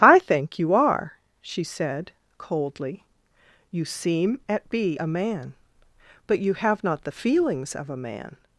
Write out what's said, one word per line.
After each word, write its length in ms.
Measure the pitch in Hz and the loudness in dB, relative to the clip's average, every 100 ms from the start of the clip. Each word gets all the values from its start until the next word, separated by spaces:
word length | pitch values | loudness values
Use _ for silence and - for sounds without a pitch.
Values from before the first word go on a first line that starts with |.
"I 140 | 226 359 | 10 8
think 400 | - 151 147 - | 6 0 0 -2
you 160 | 160 | 2
are!" 400 | 202 285 - 156 - _ _ | 4 4 0 -4 -16 _ _
she 220 | - - | -10 -8
said, 480 | 165 - 156 139 180 _ _ _ | -8 -4 -4 -4 -10 _ _ _
coldly 640 | - 160 143 - 135 190 _ _ _ _ _ _ _ | -6 -4 -4 -6 -8 -10 _ _ _ _ _ _ _
"You 160 | 175 | -6
seem 540 | 156 - 180 165 185 262 - | -6 -4 -2 0 0 -2 -4
at 220 | 208 - | -6 -4
be 280 | 233 196 151 | -2 -2 -2
a 100 | 160 | -4
man, 480 | 170 214 196 127 - _ _ _ _ - - - | -2 -4 -4 -8 -16 _ _ _ _ -20 -20 -2
but 120 | 214 | 0
you 140 | 196 | 0
have 300 | 190 220 208 | 0 0 0
not 220 | 190 156 | -2 -2
the 60 | - | -6
feelings 680 | - 233 320 330 143 135 - | -4 0 2 2 -2 -6 -10
of 120 | 143 | -8
a 80 | 131 | -8
man!" 380 | 123 104 - - _ | -8 -10 -12 -16 _